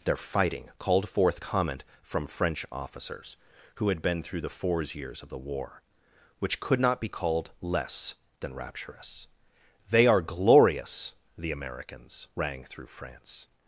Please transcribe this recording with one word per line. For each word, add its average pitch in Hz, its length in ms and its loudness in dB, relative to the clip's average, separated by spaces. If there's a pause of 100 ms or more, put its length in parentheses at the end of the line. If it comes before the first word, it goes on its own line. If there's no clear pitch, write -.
Their 73 140 0
fighting 78 520 -2 (100)
called 95 280 2
forth 92 340 2
comment 82 440 -2 (200)
from 78 240 -4
French 82 440 -2
officers - 680 -10 (380)
who 104 140 2
had 87 120 2
been 87 220 0
through 87 180 -6
the 73 80 -4
fours 85 460 -2
years 67 280 -10
of 71 60 -18
the 71 80 -8
war, 67 460 -8 (560)
which - 220 -2
could 127 180 2
not 127 220 0
be 113 80 -4
called 82 420 -2 (100)
less - 540 -2 (260)
than 69 140 -8
rapturous. - 720 -12 (600)
"They 117 180 8
are 107 140 6
glorious, 92 920 6 (240)
the 82 140 -4
Americans," 64 840 -10
rang 69 300 -4
through - 220 -14
France. - 600 -10 (200)